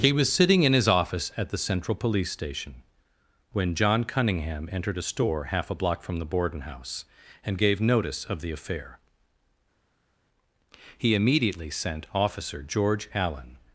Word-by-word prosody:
He 135 +1 +7
was 140 -2 +4
sitting 185 -1 +7
in 135 -2 +6
his 125 -4 +5
office 90 -5 +3
at - - -3
the - - -4
Central 95 +3 -1
police 100 -4 -1
station 70 -4 -7 0.7
when 90 -4 -1
John 105 +6 +4
Cunningham 85 - -1
entered 95 +1 -4
a 90 - -4
store 75 -3 -2
half - - -2
a - - -2
block - - -2
from 85 -2 -5
the 80 -2 -8
Borden 85 -5 -1
house 65 -3 -9 0.4
and 95 -3 -3
gave 100 -1 +3
notice 115 -1 +2
of 80 - -6
the 85 -1 -5
affair. 75 - -8 2.0
He 115 -2 +3
immediately 105 - +2
sent 80 -1 -5
officer 100 -7 -2
George 105 +7 0
Allen 75 -10 -3
95 Hz, 155 wpm, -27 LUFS, 80-110 Hz, 2.0 s, He